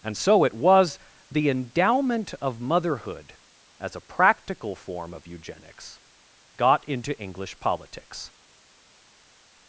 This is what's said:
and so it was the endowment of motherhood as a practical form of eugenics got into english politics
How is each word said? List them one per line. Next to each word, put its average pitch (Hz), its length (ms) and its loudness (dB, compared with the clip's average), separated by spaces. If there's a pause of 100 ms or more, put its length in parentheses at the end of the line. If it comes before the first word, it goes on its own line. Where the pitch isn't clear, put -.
and 107 140 -6
so 196 260 4
it 131 100 2
was 175 460 4 (300)
the 151 200 2
endowment 208 920 0
of 127 180 -4
motherhood 123 760 -2 (440)
as 95 160 -8
a 87 60 -10
practical 180 760 0
form 87 380 -10
of 80 140 -16
eugenics 80 760 -16 (560)
got 131 300 2
into 123 320 -6
english 95 400 -10
politics - 720 -6 (1400)